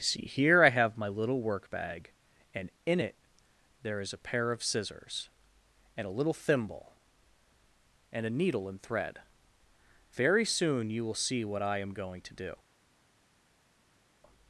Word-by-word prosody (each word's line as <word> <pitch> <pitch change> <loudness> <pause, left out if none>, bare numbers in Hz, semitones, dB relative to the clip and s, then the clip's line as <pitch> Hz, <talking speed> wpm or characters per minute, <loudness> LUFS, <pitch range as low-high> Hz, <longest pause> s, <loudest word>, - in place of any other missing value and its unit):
See, - - +1
here 160 +5 +7
I - - +13
have 115 -4 +3
my 105 -2 -4
little 110 +6 -1
work 105 -4 -4
bag, - - -8 0.4
and 90 -2 -7
in 170 +1 +3
it 165 - -2 0.7
there 105 -2 -4
is 100 -1 -5
a - - -12
pair 120 -1 -1
of 120 - -6
scissors, 105 -5 -3 0.7
and 115 - -5
a - - -7
little 145 +11 0
thimble, 125 - -1 1.2
and 115 -1 -4
a - - -2
needle 145 - 0
and 95 0 -11
thread. - - -4 1.0
Very 215 +4 +5
soon 140 - +1
you 115 +1 -3
will 110 - -4
see 120 +3 0
what 105 -1 -4
I 100 0 0
am 100 0 -6
going 95 -3 -9
to - - -15
do." - - -9
115 Hz, 155 wpm, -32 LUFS, 100-135 Hz, 1.2 s, I